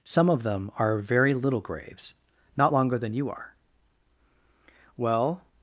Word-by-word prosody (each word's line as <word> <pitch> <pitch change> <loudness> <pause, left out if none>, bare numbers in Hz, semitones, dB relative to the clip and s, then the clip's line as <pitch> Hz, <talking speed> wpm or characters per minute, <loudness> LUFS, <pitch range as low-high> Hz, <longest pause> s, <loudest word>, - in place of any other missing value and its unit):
Some 170 +1 +5
of 155 -9 +2
them 100 -2 -4
are 110 -1 +1
very 125 +6 +3
little 130 -3 -1
graves, - - -11 0.4
not 145 +2 +4
longer 130 -3 +2
than 120 -2 -5
you 135 +1 -3
are. - - -13 1.4
Well 120 +9 0
125 Hz, 140 wpm, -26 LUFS, 110-140 Hz, 1.4 s, Some